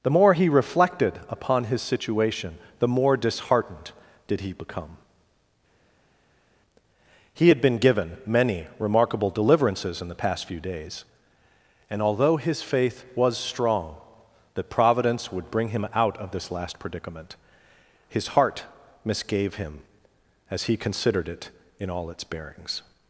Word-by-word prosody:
The 130 - +2
more 190 +7 +8
he 180 0 +3
reflected 180 +6 +3
upon 125 -2 0
his 115 +1 -2
situation, 110 -7 -2 0.2
the 120 - +3
more 130 +2 +4
disheartened 115 -3 -1 0.4
did - - -2
he 95 -1 -7
become. - - -12 2.3
He 170 +2 +6
had 155 -8 +7
been 125 -4 +4
given 105 -9 +3
many 110 -7 +2
remarkable 110 -1 +2
deliverances 100 - +2
in 90 - -8
the 85 - -11
past 90 -5 -3
few 90 - -8
days, 80 -2 -9 0.8
and 105 0 -5
although 130 +10 +3
his 160 0 -3
faith 130 -2 -1
was 125 -1 +2
strong 115 -10 -1 0.6
that - - -7
Providence 120 -1 +2
would 90 -2 -8
bring 115 +1 -1
him 105 -2 -3
out 110 -2 +2
of 100 -2 -11
this 95 -3 -7
last 90 -1 -7
predicament, 80 -2 -11 0.7
his - - -3
heart - - +2 0.4
misgave 100 -1 -2
him 75 -8 -9 0.7
as - - -3
he - - 0
considered - - -1
it - - -11 0.3
in 100 -2 -7
all 85 -1 -6
its 85 - -10
bearings. 80 -3 -8
110 Hz, 140 wpm, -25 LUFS, 95-125 Hz, 2.3 s, more